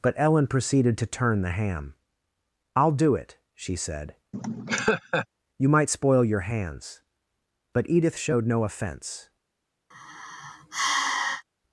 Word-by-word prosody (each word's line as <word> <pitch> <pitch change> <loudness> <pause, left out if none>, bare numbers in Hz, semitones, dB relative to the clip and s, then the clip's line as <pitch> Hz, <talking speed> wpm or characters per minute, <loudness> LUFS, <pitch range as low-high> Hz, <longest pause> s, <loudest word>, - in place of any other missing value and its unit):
But 125 -1 +1
Ellen 150 -1 +4
proceeded 130 -2 +2
to 115 - -2
turn 115 -3 0
the 90 - -3
ham. 90 -8 -5 0.8
"I'll 160 - +5
do 150 0 +3
it," - - -6 0.2
she 90 - -7
said. 75 -3 -7 1.4
"You 135 - +2
might 150 0 +5
spoil 130 -3 +4
your 105 -4 0
hands." 95 - -7 0.7
But 120 - -1
Edith 165 0 +3
showed 120 -7 0
no 115 -1 +1
offense. 105 - -8
120 Hz, 115 wpm, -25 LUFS, 100-140 Hz, 1.4 s, I'll